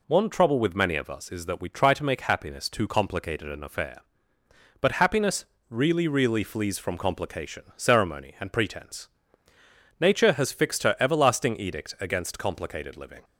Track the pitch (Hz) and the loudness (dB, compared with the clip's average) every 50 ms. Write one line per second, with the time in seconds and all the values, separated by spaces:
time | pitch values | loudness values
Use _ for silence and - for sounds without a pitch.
0 | _ - 143 185 220 208 - - 180 151 143 127 113 98 87 98 98 90 80 73 | _ 2 2 2 2 2 2 4 4 4 6 2 2 2 2 2 2 2 2 -4
1 | 71 - 69 67 - - 90 90 85 87 87 82 90 87 - - - 135 139 - | -4 -8 -12 -12 -12 -12 -10 -10 -6 -6 -6 -6 -6 -10 0 4 4 4 4 4
2 | 147 139 131 - - - 101 - - 78 69 69 - - - - 110 - - 110 | 0 -2 -2 -2 0 0 0 0 -2 -12 -12 -10 -10 -10 -4 -4 -4 0 0 0
3 | 101 - 92 85 - 85 78 73 73 73 73 73 73 71 - - 80 67 62 - | 0 0 -2 -6 -4 -4 -8 -6 -6 -10 -10 -10 -12 -10 -6 -6 -6 -6 -8 -18
4 | _ _ _ _ _ _ _ _ _ _ _ _ _ _ _ _ - 131 - - | _ _ _ _ _ _ _ _ _ _ _ _ _ _ _ _ 0 0 2 4
5 | 180 185 - 220 208 196 - - - _ _ _ _ _ 120 117 143 165 170 170 | 2 2 2 0 0 0 -2 -4 -8 _ _ _ _ _ -2 0 2 2 2 2
6 | 170 160 139 139 131 117 113 110 95 - - 113 107 101 90 - - - 90 85 | 0 0 2 2 2 4 2 0 -2 -2 -4 -2 -2 -2 -4 -4 -6 -6 -6 -2
7 | - 95 87 - 85 - - 85 76 - - - _ - _ - - - 123 113 | -2 -2 -2 -2 -8 -8 -8 -10 -10 -10 -12 -16 _ -20 _ -2 4 6 6 6
8 | 101 85 76 69 69 67 - - 113 98 - 117 110 - - - - - - - | 6 2 -4 -10 -12 -16 -14 -12 -12 -4 -2 -2 -2 -2 -4 -14 -14 -14 -16 -16
9 | - _ _ _ _ _ _ _ _ _ _ _ _ _ _ _ _ _ _ _ | -16 _ _ _ _ _ _ _ _ _ _ _ _ _ _ _ _ _ _ _
10 | 156 190 202 - 233 214 160 - 135 - - - 156 - - - - 113 - - | 2 2 4 6 4 4 4 4 0 -2 2 0 0 0 0 0 2 0 2 2
11 | 127 135 165 151 139 127 117 - - 123 110 - 104 92 82 78 - - - _ | 2 2 4 4 4 4 4 2 -2 -2 -2 -2 -6 -6 -6 -8 -10 -12 -12 _
12 | 101 90 95 90 90 - - - - 101 82 - 87 - - 78 73 69 - 67 | -6 -4 -4 -4 -4 -6 -10 -4 -6 -6 -4 -4 -10 -8 -8 -10 -10 -10 -12 -14
13 | 69 67 - - _ _ _ | -16 -16 -18 -20 _ _ _